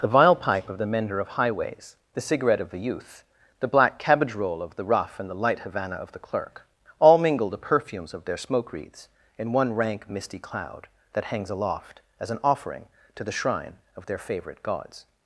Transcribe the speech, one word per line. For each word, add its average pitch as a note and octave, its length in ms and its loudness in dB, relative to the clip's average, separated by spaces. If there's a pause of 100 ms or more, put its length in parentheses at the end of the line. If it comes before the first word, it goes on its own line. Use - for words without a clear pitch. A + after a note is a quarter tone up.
The A2 160 4
vile E3 180 10
pipe G2 320 -2
of G2 120 -10
the G#2+ 80 0
mender G#2+ 320 0
of G2 80 -2
highways, - 640 -2 (220)
the - 100 -4
cigarette B2+ 340 2
of F2 120 -6
the F2+ 80 -8
youth, G2+ 440 -8 (360)
the C3 80 -2
black C3 320 4
cabbage D3 340 4
roll F2+ 300 -2
of E2 120 -12
the G#2 80 -6
rough G2 360 0
and G2 100 -8
the F#2 60 -8
light G#2+ 240 0
Havana F#2+ 360 -6
of F#2+ 160 -10
the - 60 -18
clerk, - 480 -8 (320)
all D#3+ 220 10
mingle C#3 320 2
the G2+ 80 -8
perfumes G2+ 560 -2
of E2+ 100 -14
their F2 120 -4
smoke B2 360 -4
wreaths - 360 -14 (280)
in A2+ 140 -6
one B2+ 220 2
rank, A2 360 -2
misty G2 300 -8
cloud, - 480 -10 (260)
that G#2 120 -2
hangs G2+ 260 -6
aloft F#2+ 500 -6 (180)
as G2 120 -8
an A2+ 120 -4
offering A2+ 440 -2 (260)
to - 100 -10
the G#2 80 -6
shrine E2 440 -2 (200)
of F#2 120 -14
their G2 100 -4
favorite F2 460 -8
gods. - 420 -8 (200)